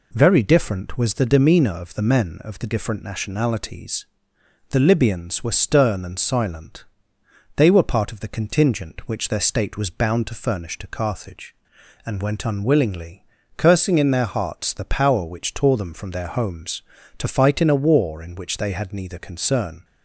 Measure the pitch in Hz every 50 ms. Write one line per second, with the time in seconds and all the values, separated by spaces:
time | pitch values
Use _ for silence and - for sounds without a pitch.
0 | _ _ - 110 131 175 202 147 101 - 156 165 - - 101 95 92 - - -
1 | 120 110 - - 135 113 143 135 135 151 175 175 143 104 85 85 87 - - -
2 | 104 113 131 131 104 85 85 - - 107 101 - - 104 - 107 - - 110 101
3 | 98 101 95 - - 104 95 104 113 120 117 104 - - 92 90 90 92 - -
4 | - _ _ _ _ _ _ _ _ _ _ _ _ _ - 131 131 170 196 156
5 | 135 110 95 87 85 85 - - - 117 - - - - - 143 135 117 101 92
6 | 92 87 87 90 - - 131 123 113 95 82 80 80 - - - - _ _ _
7 | _ _ _ _ _ _ _ _ _ _ - - 147 175 196 196 - - - 117
8 | 104 - 117 101 - - - 117 110 101 - - 156 139 107 - 87 80 - -
9 | - - 113 - - - 110 104 - - - 120 107 95 - 104 107 95 - _
10 | 117 110 110 120 113 - 113 - - 123 104 87 82 80 - _ - - - -
11 | 113 110 98 - - - - - - - _ _ _ _ _ _ - - _ _
12 | _ - 104 95 101 104 107 104 - 113 104 101 101 117 143 151 135 107 92 82
13 | 82 85 90 _ _ _ _ _ _ _ _ - - 160 180 165 - - 180 151
14 | 143 139 131 127 123 104 - 113 95 82 - _ - - - - - _ - -
15 | 143 139 131 101 87 80 87 87 - - _ - - 139 131 110 98 87 82 -
16 | - 95 87 90 87 85 - 127 117 98 87 80 80 - - - _ _ - -
17 | - _ _ - - - - - 131 143 143 - 170 156 147 135 139 160 160 131
18 | 95 80 78 78 82 85 87 92 90 - - - 107 104 92 87 104 92 101 101
19 | 92 90 90 85 - - 90 - - - 139 127 104 85 78 - _ _ _ _